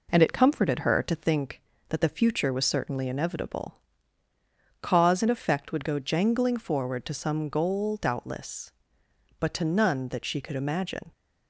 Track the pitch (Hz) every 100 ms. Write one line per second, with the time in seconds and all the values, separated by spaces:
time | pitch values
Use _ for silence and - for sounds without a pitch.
0 | - 165 165 - 262 - 165 123 - 85
1 | - 165 - 156 135 - _ _ _ 160
2 | 156 - 233 226 143 127 127 143 - 135
3 | 131 135 170 180 - - - - _ _
4 | _ _ _ _ _ _ _ _ - 175
5 | 175 185 226 240 - 143 - 156 147 147
6 | 135 160 214 233 247 240 - 143 127 127
7 | - 151 160 151 151 151 175 196 214 214
8 | 143 120 - - - - - _ _ _
9 | _ _ _ _ 156 - 160 185 214 135
10 | 127 123 - 143 - 135 143 165 190 -
11 | - _ _ _